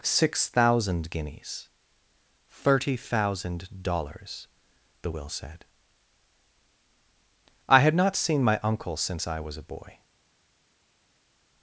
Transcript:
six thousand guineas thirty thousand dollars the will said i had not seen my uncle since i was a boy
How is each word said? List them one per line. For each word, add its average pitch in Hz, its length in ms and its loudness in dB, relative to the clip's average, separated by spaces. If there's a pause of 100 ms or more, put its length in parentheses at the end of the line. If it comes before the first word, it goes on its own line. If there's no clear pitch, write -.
six - 460 0
thousand 104 640 2
guineas - 580 -8 (800)
thirty 135 480 2
thousand 95 840 -4
dollars 85 640 -4 (560)
the 87 80 -2
will 76 200 -6
said 73 360 -12 (2000)
i 131 120 10
had 151 160 6
not 190 180 2
seen 147 300 0
my 107 180 4
uncle 107 340 -2
since - 300 -6
i 80 140 -4
was 78 180 -8
a 78 40 -12
boy - 360 -14 (1600)